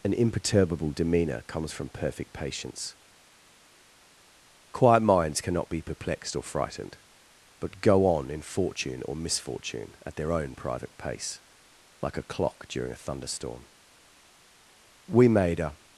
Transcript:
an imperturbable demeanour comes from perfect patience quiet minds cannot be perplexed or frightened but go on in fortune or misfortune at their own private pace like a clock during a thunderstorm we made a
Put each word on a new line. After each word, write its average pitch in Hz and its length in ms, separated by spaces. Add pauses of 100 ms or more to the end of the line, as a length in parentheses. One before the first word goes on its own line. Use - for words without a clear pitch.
an 98 100
imperturbable 90 800
demeanour 82 480
comes 80 300
from 67 180
perfect - 440
patience - 640 (1800)
quiet 117 320
minds 87 360
cannot 87 300
be 82 100
perplexed - 560
or 65 60
frightened - 560 (640)
but - 200
go 98 260
on 73 260
in 76 100
fortune 65 600
or 71 120
misfortune 67 880
at - 120
their 78 160
own 71 240
private 64 440
pace - 440 (600)
like 73 140
a 71 80
clock - 460
during 62 240
a - 100
thunderstorm 65 640 (1400)
we 120 220
made 90 320
a 76 160 (220)